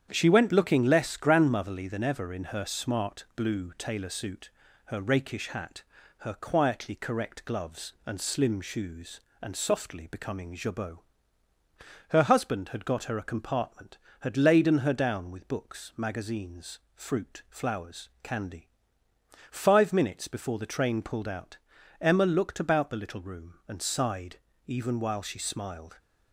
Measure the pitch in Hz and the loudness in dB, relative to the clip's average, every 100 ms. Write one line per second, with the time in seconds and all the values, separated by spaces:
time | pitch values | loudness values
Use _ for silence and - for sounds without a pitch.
0 | _ - 170 208 240 185 185 139 120 160 | _ 4 8 8 8 4 4 4 6 4
1 | 139 - - 160 151 110 95 92 95 98 | 4 -2 4 6 6 4 -2 -6 -6 -2
2 | 127 135 90 92 90 107 95 - - 117 | -2 -2 -6 -6 -6 -6 -6 -6 -2 -2
3 | 101 - - - 110 104 92 - - 107 | -2 -6 -14 -4 -2 -2 -4 -8 -6 -6
4 | 92 - 101 90 - _ _ _ - 107 | -6 -6 -8 -10 -16 _ _ _ -8 -6
5 | 98 135 135 110 - 113 85 - _ - | 2 2 2 -8 -6 -8 -10 -14 _ -20
6 | - _ 113 101 - 165 139 113 - 104 | -20 _ -10 -10 0 4 4 2 -8 -8
7 | - 113 113 - - 113 82 - - _ | -4 -4 -6 -10 -6 -6 -6 -10 -14 _
8 | - 95 - - 135 101 - 120 95 82 | -10 -6 -4 2 2 2 -4 -6 -6 -10
9 | - - _ _ 107 98 - 104 - 90 | -14 -18 _ _ -10 -6 0 -2 -2 -14
10 | 80 - - 98 87 87 - 95 90 82 | -12 -10 -8 -8 -8 -6 -6 -4 -8 -10
11 | _ _ _ _ _ _ _ _ - - | _ _ _ _ _ _ _ _ -20 -20
12 | _ 160 143 254 - 107 92 110 - 123 | _ 2 6 4 4 -6 -4 -8 -2 -4
13 | - 110 - 113 - 131 110 - 104 - | -2 -6 -4 -8 -2 -4 -4 -10 -20 -20
14 | _ _ 127 120 147 165 160 151 139 131 | _ _ -4 4 8 8 6 4 2 2
15 | 131 101 90 92 _ - _ - - - | 0 -2 -6 -12 _ -8 _ -18 -14 -6
16 | 110 110 104 113 90 85 - - _ _ | -4 -4 -6 -6 -8 -14 -16 -18 _ _
17 | - 127 - - _ - 131 104 85 - | -4 -4 -4 -16 _ -6 -4 -4 -8 -16
18 | - _ - 117 95 85 _ _ _ _ | -18 _ -6 -4 -4 -10 _ _ _ _
19 | _ _ _ - - - 196 208 214 190 | _ _ _ -20 -18 2 6 8 6 4
20 | 117 - - 123 - 110 107 - 127 113 | 2 -2 -10 -6 -4 -4 -4 0 0 0
21 | - 117 107 90 - - _ _ - _ | -2 -6 -4 -8 -10 -20 _ _ -20 _
22 | 165 185 190 165 196 - 170 156 143 113 | 4 6 4 2 0 -4 2 2 2 -6
23 | 104 104 90 87 85 85 - 101 - - | -8 -10 -10 -12 -14 -18 -14 -8 -4 0
24 | 123 95 90 - _ _ - 123 120 120 | 0 -2 -10 -16 _ _ -8 -4 -2 -2
25 | 110 107 - - - - 101 82 80 - | -2 -4 -6 -8 -6 -6 -8 -10 -14 -20
26 | _ _ _ | _ _ _